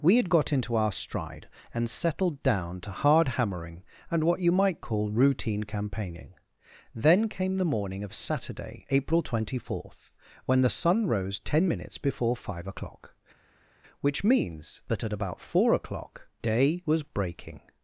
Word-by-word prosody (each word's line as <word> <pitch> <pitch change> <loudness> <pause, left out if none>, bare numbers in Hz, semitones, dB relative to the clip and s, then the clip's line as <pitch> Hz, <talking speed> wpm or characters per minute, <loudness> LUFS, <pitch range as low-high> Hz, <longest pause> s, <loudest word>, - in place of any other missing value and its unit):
We 180 +9 +6
had 245 -8 +1
got 165 -4 +3
into 125 -4 0
our 110 -1 +2
stride - - 0 0.3
and 115 0 -1
settled 170 +1 +1
down 90 -8 -1
to 100 - -7
hard 150 +7 +4
hammering 90 -8 -4 0.3
and 165 -2 0
what 175 +3 +1
you 175 -1 +4
might 190 -1 +2
call 105 -1 -2
routine 115 -3 +2
campaigning. 105 -4 -6 0.6
Then 175 - +4
came 190 -1 -2
the 185 - +1
morning 100 - -2
of 105 - -8
Saturday, - - -1
April 140 +5 +2
twenty 115 -2 -3
fourth, - - -9 0.3
when 130 0 +3
the 125 - +4
sun 185 - +4
rose 100 - 0
ten 160 - +1
minutes 165 - -2
before 125 -4 -1
five 95 -5 -8
o'clock, 95 - -11 0.8
which 145 +6 +2
means 85 - 0
that - - -1
at 110 - -4
about 100 -3 -5
four - - +2
o'clock - - -7
day 135 +10 +2
was 155 -1 +1
breaking. 100 - -6
125 Hz, 160 wpm, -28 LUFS, 105-165 Hz, 0.8 s, We